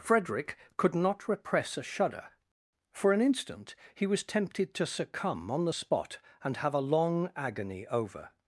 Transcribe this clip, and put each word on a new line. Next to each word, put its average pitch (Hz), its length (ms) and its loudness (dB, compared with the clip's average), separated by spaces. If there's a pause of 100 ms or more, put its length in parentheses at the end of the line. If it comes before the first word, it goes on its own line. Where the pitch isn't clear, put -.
Frederick 170 560 0 (200)
could 170 180 2
not 190 320 2
repress - 500 0
a 131 60 -6
shudder. - 480 -2 (600)
For 196 220 4
an 208 80 4
instant 254 540 0 (180)
he 196 140 -2
was 196 160 0
tempted 190 500 -2
to 175 140 0
succumb 113 640 -4
on 160 140 0
the 165 80 0
spot - 480 -2 (220)
and 135 160 -4
have 147 160 0
a 143 60 2
long 170 560 2
agony 104 540 -6
over. 101 420 -2 (160)